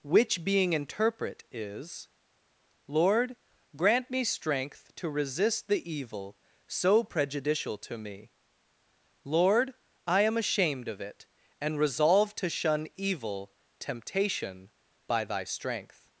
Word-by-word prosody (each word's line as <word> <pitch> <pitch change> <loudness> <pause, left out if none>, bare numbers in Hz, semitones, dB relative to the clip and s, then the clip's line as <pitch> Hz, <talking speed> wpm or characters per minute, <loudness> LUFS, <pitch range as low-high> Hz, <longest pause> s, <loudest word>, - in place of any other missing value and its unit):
Which 170 +4 +4
being 190 -1 +3
interpret 215 +10 -1
is: 110 +8 -8 0.8
"Lord, 200 - +3 0.4
grant 220 - +4
me 260 0 0
Strength 145 - -2
to 170 - -4
resist 150 - 0
the 205 -3 +1
evil 110 -10 -7 0.3
so 205 +5 +4
prejudicial 145 - -1
to 110 +3 -9
me. 105 -1 -11 0.9
Lord, 195 - +3 0.3
I 185 +3 +5
am 220 +2 +3
ashamed 165 - +1
of 110 -3 -6
it 100 +1 -11 0.3
and 150 +1 -2
resolve 155 - +4
to 180 - -1
shun 155 -2 0
evil 110 - -3 0.2
Temptation 115 - -3 0.3
by - - +1
thy - - -3
Strength." - - -6
155 Hz, 115 wpm, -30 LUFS, 130-200 Hz, 0.9 s, I